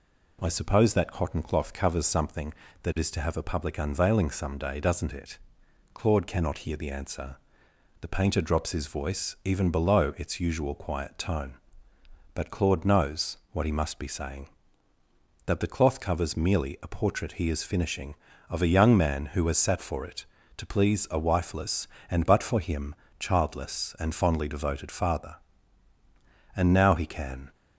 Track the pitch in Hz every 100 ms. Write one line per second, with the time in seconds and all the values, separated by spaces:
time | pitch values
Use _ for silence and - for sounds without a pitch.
0 | _ _ _ - 92 - 90 101 113 98
1 | 82 - 87 82 - 85 - - 90 85
2 | - 85 78 - 76 - - - 87 82
3 | 78 - 76 80 - 85 82 - 73 71
4 | 92 110 78 - 69 69 69 71 - -
5 | 76 69 - - - _ _ _ _ -
6 | 110 104 87 95 80 69 - 76 73 69
7 | 69 - 67 67 _ _ _ _ _ _
8 | - - 95 95 80 82 - 85 69 73
9 | 73 101 - - 95 95 92 80 85 101
10 | 71 - 82 - 87 80 71 73 - 69
11 | 71 - - 80 67 65 _ - - _
12 | - - - - - - 98 90 92 101
13 | 71 80 - - _ 82 78 76 78 -
14 | 69 - 69 67 69 _ _ _ _ _
15 | _ _ _ _ - 85 87 - 131 -
16 | - 85 80 - 85 98 69 - - -
17 | 104 - 78 - 82 80 - 92 80 -
18 | 71 - _ - _ 85 85 92 113 110
19 | 78 69 73 90 82 82 - - - 67
20 | - - - _ _ - - 101 101 104
21 | - 80 80 85 85 80 80 - - -
22 | - 87 80 104 - 113 92 73 71 -
23 | _ _ - 92 76 - 67 - - -
24 | 80 - 90 80 76 73 73 73 78 -
25 | 87 80 85 - _ _ _ _ _ _
26 | _ _ _ _ _ - 90 92 98 80
27 | 80 - 67 65 69 _ _